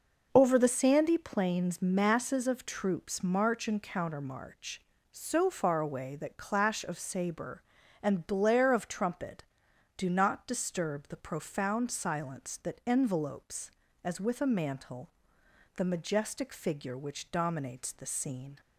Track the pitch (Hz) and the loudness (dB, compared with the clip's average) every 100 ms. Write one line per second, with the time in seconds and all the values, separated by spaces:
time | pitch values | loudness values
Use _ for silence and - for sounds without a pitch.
0 | _ _ _ 254 269 254 240 - 262 285 | _ _ _ 6 8 6 4 4 4 6
1 | 320 330 - - 185 180 180 175 185 185 | 4 0 0 -2 0 2 0 0 0 4
2 | 208 233 - 269 247 247 - - 190 - | 4 4 2 -2 0 -2 -6 -4 -2 -2
3 | - - 180 190 220 233 - 208 - 190 | -4 -4 0 2 2 0 -2 -4 -4 -4
4 | 170 151 139 131 - - - - _ _ | -4 -4 -8 -8 -12 -14 -14 -14 _ _
5 | _ - - 311 370 - 190 160 151 156 | _ -14 0 2 2 2 2 2 0 -4
6 | 131 143 160 - - 202 208 214 - 175 | -6 -8 -10 -10 -2 2 2 0 -8 -8
7 | - 190 175 160 156 - _ _ _ _ | -6 -2 -2 -4 -10 -12 _ _ _ _
8 | 208 190 - 196 214 240 262 240 - - | 0 0 0 2 4 6 6 4 0 -4
9 | 185 - 104 - _ _ _ _ _ - | -4 -2 -12 -12 _ _ _ _ _ -4
10 | 185 180 202 - - 247 - - 160 143 | 0 4 2 2 -6 -6 -4 -2 -2 -4
11 | - 156 - 156 - - 196 220 240 - | -10 -14 -8 -8 -4 -2 0 0 -2 -2
12 | 185 151 156 165 - - 175 - - 254 | -2 -2 -6 -10 -12 -8 -8 -6 2 4
13 | 254 175 143 127 _ - - _ _ _ | 4 2 0 -6 _ -12 -12 _ _ _
14 | 175 170 202 247 277 208 147 135 - 127 | -6 -2 -2 0 0 2 0 -4 -8 -12
15 | 151 _ _ _ _ _ _ - 180 175 | -12 _ _ _ _ _ _ -2 0 0
16 | - 208 214 - 269 - 190 147 135 127 | 2 0 0 -6 -8 -4 -4 -2 -6 -6
17 | 143 - - 175 170 165 131 127 - - | -8 -10 -4 0 0 -2 -6 -8 -10 -10
18 | 127 - 147 127 135 139 _ | -8 -6 -6 -8 -10 -18 _